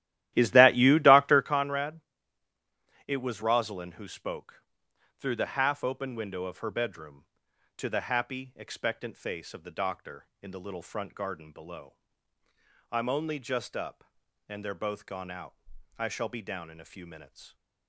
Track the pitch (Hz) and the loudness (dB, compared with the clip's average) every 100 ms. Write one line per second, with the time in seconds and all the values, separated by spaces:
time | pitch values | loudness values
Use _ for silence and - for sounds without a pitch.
0 | _ _ _ - 113 127 127 123 131 156 | _ _ _ 0 6 10 10 10 6 8
1 | 143 139 - 143 - 143 139 139 147 160 | 10 10 10 2 4 -2 0 -2 -4 -8
2 | _ _ _ _ _ _ _ _ _ _ | _ _ _ _ _ _ _ _ _ _
3 | - 139 123 101 110 120 110 95 87 85 | -6 -4 -4 -2 2 2 2 -8 -10 -10
4 | 98 - 101 80 - - _ _ _ _ | -14 -10 -8 -8 -12 -20 _ _ _ _
5 | _ _ 135 113 104 139 135 143 127 131 | _ _ -4 -2 -2 0 0 0 -4 -4
6 | 135 117 104 92 92 - 110 104 117 85 | -8 -6 -6 -6 -6 -6 -6 -4 -4 -6
7 | 76 71 _ _ _ _ _ - 123 104 | -18 -18 _ _ _ _ _ -8 -4 -4
8 | - 123 120 131 131 - 107 - 117 110 | -2 -2 -2 -10 -12 -16 -14 -6 -6 -4
9 | 120 - 113 85 - 87 82 85 95 90 | -12 -8 -8 -8 -10 -14 -12 -6 -6 -6
10 | 80 71 _ _ 98 95 98 92 - 107 | -12 -16 _ _ -14 -12 -10 -10 -8 -8
11 | 98 90 98 85 78 78 80 82 69 _ | -8 -8 -8 -8 -14 -18 -14 -14 -16 _
12 | _ _ _ _ _ _ _ _ _ 117 | _ _ _ _ _ _ _ _ _ -4
13 | 120 143 160 151 123 127 - 110 80 - | -2 -2 -2 -6 -4 -6 -4 -8 -8 -10
14 | _ _ _ _ - 104 101 92 107 104 | _ _ _ _ -12 -8 -8 -4 -4 -6
15 | - 95 90 90 78 _ - - - - | -10 -10 -8 -10 -12 _ -18 -18 -18 -8
16 | 113 - 113 113 104 95 82 82 80 98 | -8 -4 -6 -6 -8 -10 -10 -16 -18 -16
17 | 87 80 69 - - _ _ _ | -14 -14 -18 -20 -20 _ _ _